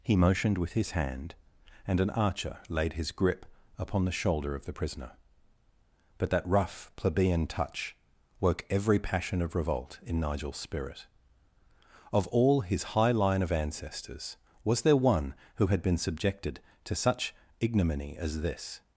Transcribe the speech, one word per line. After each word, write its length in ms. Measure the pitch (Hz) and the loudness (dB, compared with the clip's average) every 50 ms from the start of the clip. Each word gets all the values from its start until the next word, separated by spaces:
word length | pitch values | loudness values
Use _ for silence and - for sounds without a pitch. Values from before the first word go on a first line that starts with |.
| _ | _
He 120 | - 107 | 4 4
motioned 420 | 92 87 90 95 - - 110 101 | 6 6 6 4 4 2 0 2
with 160 | 92 87 85 - | 0 0 -2 0
his 180 | 117 107 - | -2 -2 -2
hand, 440 | - 90 73 67 65 65 71 82 - - _ _ _ _ _ - - - - | -2 -2 -2 -2 -4 -6 -10 -12 -14 -16 _ _ _ _ _ -20 -20 -12 -2
and 140 | - 92 87 | 0 2 2
an 100 | 95 101 | 2 2
archer 460 | - 117 107 98 87 - - - - - - - | 2 2 0 2 0 -2 -8 -8 -10 -12 -10 -4
laid 240 | 85 80 80 82 80 | -2 0 0 0 -2
his 180 | 82 80 - | -4 -6 -6
grip 340 | - - 98 90 - - - - - - - _ - | -2 2 2 2 2 0 -10 -20 -20 -20 -20 _ -10
upon 280 | - 92 - - 98 90 | -10 -8 -2 0 0 0
the 60 | 90 | 0
shoulder 440 | 87 - - 104 82 76 71 71 71 | -2 0 0 0 0 0 -2 -4 -6
of 100 | 69 - | -6 -8
the 80 | - | -10
prisoner. 400 | - - 82 76 - 69 65 65 - - _ _ _ _ _ _ _ _ _ _ _ _ _ _ _ _ _ _ _ | -6 -6 -6 -6 -6 -10 -14 -14 -16 -20 _ _ _ _ _ _ _ _ _ _ _ _ _ _ _ _ _ _ _
But 120 | _ 98 85 | _ -2 0
that 180 | - 87 - | 0 -2 0
rough 440 | 90 92 101 92 - - - - - _ | 2 2 2 2 0 -6 -16 -18 -18 _
plebeian 520 | - - 95 80 98 92 92 87 82 80 | -2 -2 0 2 4 2 4 4 2 0
touch 480 | - - - 73 - - - - - - _ _ _ _ _ _ _ _ _ | -2 -2 -4 -4 -4 -4 -10 -10 -10 -14 _ _ _ _ _ _ _ _ _
woke 260 | 95 90 82 - - _ | 2 2 2 2 -4 _
every 300 | 98 101 101 110 104 101 | -2 0 4 4 2 2
passion 420 | 101 - - 90 - - 104 87 | 2 0 -2 -2 -2 -2 -2 -2
of 140 | 87 82 - | -2 0 -2
revolt 440 | 92 78 82 71 62 64 - - - - | -2 -2 0 -2 -4 -4 -10 -16 -18 -8
in 160 | - 85 82 | -4 -2 -2
Nigel's 380 | 78 76 73 71 76 71 67 | 0 -2 -2 -4 -6 -8 -8
spirit. 480 | - - - 85 76 67 65 - - - _ _ _ _ _ _ _ _ _ _ _ _ _ _ _ _ _ - - - - | -10 -10 -8 -6 -6 -6 -8 -12 -16 -20 _ _ _ _ _ _ _ _ _ _ _ _ _ _ _ _ _ -20 -20 -12 0
Of 140 | - 104 92 | 0 0 0
all 340 | - - 117 123 135 143 139 | 2 2 4 4 4 4 2
his 360 | 101 87 98 - - - - | 2 0 -2 -2 -2 0 2
high 160 | 110 110 120 | 4 4 4
line 300 | 123 110 101 98 95 95 | 4 4 4 4 4 2
of 100 | 92 80 | 2 2
ancestors, 840 | 85 78 78 73 - - - 76 - - - - - - - - - _ _ _ _ _ _ | 0 0 0 -2 -4 -8 -12 -12 -12 -12 -12 -12 -14 -12 -12 -14 -16 _ _ _ _ _ _
was 180 | 107 120 120 | -2 -2 2
there 140 | - 156 147 | 4 4 4
one 380 | 135 127 127 107 78 71 67 - - - - _ | 6 6 4 2 2 0 -4 -8 -12 -20 -20 _
who 120 | - 110 90 | 0 2 2
had 140 | 101 87 | 2 2
been 160 | - 98 90 82 | 2 2 2 2
subjected 640 | - 95 82 - - 98 95 - - 76 71 - _ _ _ _ _ | 0 -4 -4 0 -2 -2 -2 -2 -8 -8 -8 -8 _ _ _ _ _
to 100 | - 104 | -6 -6
such 400 | - - 123 127 - - - - _ _ _ _ _ | 0 0 0 0 0 -6 -8 -8 _ _ _ _ _
ignominy 560 | 117 113 117 104 87 82 76 71 71 71 71 | -2 0 2 2 2 2 0 -2 -6 -8 -8
as 260 | - 85 78 78 78 | -6 -6 -4 -4 -2
this? 380 | 76 82 - - - - - - _ _ _ | -2 -4 -4 -4 -12 -16 -16 -18 _ _ _